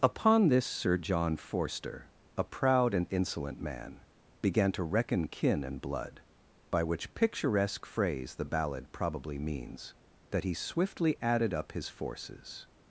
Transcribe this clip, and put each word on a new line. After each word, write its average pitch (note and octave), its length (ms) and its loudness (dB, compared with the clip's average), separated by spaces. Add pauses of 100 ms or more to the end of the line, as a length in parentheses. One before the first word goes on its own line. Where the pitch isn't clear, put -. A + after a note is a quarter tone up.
Upon A3 440 6
this B2+ 180 6
Sir - 320 2
John E2+ 400 2
Forster, - 720 -6 (260)
a - 80 0
proud B2+ 520 2
and F2+ 160 2
insolent E2 500 -2
man, B1 420 -8 (380)
"began G2 300 4
to F#2 120 -2
reckon F2 440 0
kin G2 360 0
and C2+ 160 -6
blood," C#2 440 -6 (480)
by E2+ 120 2
which E2 300 -2
picturesque G#2+ 720 0
phrase D2 480 -2
the C#2+ 180 -4
ballad D2 400 -2
probably D2+ 460 -4
means C#2+ 560 -6 (380)
that F2+ 120 0
he F2+ 120 0
swiftly - 680 -2
added A#2+ 320 2
up D#2 200 -4
his E2 140 -4
forces. - 800 -10 (240)